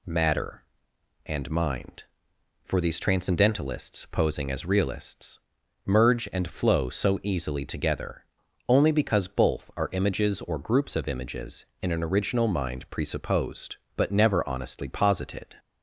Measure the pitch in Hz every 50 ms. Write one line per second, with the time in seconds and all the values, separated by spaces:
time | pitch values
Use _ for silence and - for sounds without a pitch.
0 | _ 90 82 82 80 80 76 82 50 50 - - _ _ _ _ _ _ _ _
1 | _ _ _ _ _ - 78 71 67 62 76 82 85 76 65 62 - - - -
2 | - _ _ _ _ _ _ _ _ _ _ _ _ - - 90 82 85 80 -
3 | - - 95 92 - - 90 82 98 107 - - 71 67 62 - - - - -
4 | - - - - 80 78 76 - 71 67 67 73 82 87 98 104 82 67 60 71
5 | - - - _ - - - _ _ _ _ _ _ _ _ _ _ 101 98 107
6 | 113 120 123 117 - - - 92 90 85 - - - 117 95 76 65 64 - -
7 | - 101 98 98 - 104 95 85 - - 71 71 71 69 - 71 73 80 76 67
8 | 62 50 - - _ _ _ _ _ _ _ _ _ - 123 139 147 160 151 151
9 | 139 - 120 104 92 - _ - 110 82 64 - - - - - 80 - - 92
10 | 95 101 95 - 104 104 98 - - - 82 71 71 - 113 139 147 - - 80
11 | 67 69 67 64 64 60 - 62 58 57 - - - _ _ _ - 92 85 82
12 | 82 80 90 104 101 - - 120 117 113 90 73 65 64 64 65 - _ - -
13 | 78 - - 71 - - 98 85 69 57 - - - - - _ _ _ _ -
14 | 98 - 101 101 107 113 104 85 - 71 65 65 64 - - - 71 67 - -
15 | - 101 98 - 69 - - 64 - _ - - _ _ _ _